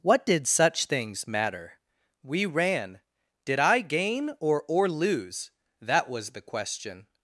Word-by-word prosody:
What 225 +9 +5
did 165 - +2
such 165 +3 +5
things 115 -8 -4
matter? 110 -1 -3 0.5
We 170 +9 -1
ran. 165 - -1 0.4
Did 135 0 -1
I 235 - +6
gain 220 - -1
or 155 -2 +1
or 190 +5 +2
lose? 155 - -3 0.3
that - - +2
was 115 -4 -7
the - - -15
question. 95 +2 -8
155 Hz, 140 wpm, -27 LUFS, 115-185 Hz, 0.5 s, I